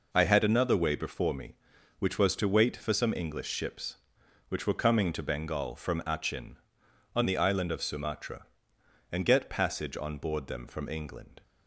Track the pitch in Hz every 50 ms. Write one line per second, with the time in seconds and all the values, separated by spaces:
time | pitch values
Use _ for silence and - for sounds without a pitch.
0 | _ _ - 90 92 90 104 104 107 104 110 120 131 123 113 90 82 78 76 71
1 | 80 78 - - 90 82 76 67 60 53 - _ _ _ _ - - _ _ _
2 | 98 92 - - 101 95 - - 107 98 98 107 113 123 - - - - 104 -
3 | 120 113 104 - 87 78 73 71 69 - - - 82 62 - - - - - _
4 | _ _ _ _ _ _ _ _ _ _ 92 92 - 104 95 - - 117 117 110
5 | 98 87 80 - 76 73 73 73 80 78 80 71 67 62 60 - - - 85 80
6 | - - 80 78 - - - 67 58 53 58 - _ _ _ _ _ _ _ _
7 | _ _ _ 120 123 92 92 71 85 98 101 95 90 85 80 - - - 78 71
8 | 71 76 73 - - - - - - _ _ _ _ _ _ _ _ _ _ _
9 | _ _ - 90 90 101 123 139 - - - - 95 85 - - 78 71 - -
10 | - 76 76 73 - 80 78 76 69 - 67 60 62 60 - 78 76 58 76 80
11 | 78 73 - 58 53 - - - - _ _ _ _